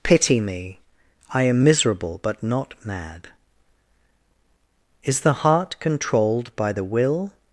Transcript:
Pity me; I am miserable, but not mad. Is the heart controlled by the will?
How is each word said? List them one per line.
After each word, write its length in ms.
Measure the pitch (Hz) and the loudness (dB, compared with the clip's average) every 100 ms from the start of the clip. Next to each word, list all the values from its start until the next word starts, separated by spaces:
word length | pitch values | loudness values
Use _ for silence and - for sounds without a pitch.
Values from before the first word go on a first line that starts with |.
Pity 360 | - 165 - 123 | 4 2 4 0
me; 420 | 104 90 92 - _ _ _ _ _ | 0 -6 -12 -16 _ _ _ _ _
I 100 | 131 | 0
am 220 | 127 123 | 2 4
miserable, 560 | 143 156 120 95 85 87 | 4 4 2 -2 -6 -6
but 180 | 110 104 | -6 -4
not 320 | 110 123 135 - | -4 -4 -6 -14
mad. 440 | 107 95 80 80 - _ _ _ _ _ _ _ _ _ _ _ _ _ _ _ _ _ | -10 -10 -10 -14 -20 _ _ _ _ _ _ _ _ _ _ _ _ _ _ _ _ _
Is 180 | - 135 | -4 0
the 120 | 160 | 0
heart 440 | 135 156 165 185 - | 2 2 2 0 -6
controlled 760 | 160 147 - 120 107 117 120 | -4 -2 0 2 2 0 -4
by 180 | - 107 | -4 -4
the 100 | 101 | -2
will? 500 | 95 113 131 160 196 _ _ | -2 0 0 -2 -6 _ _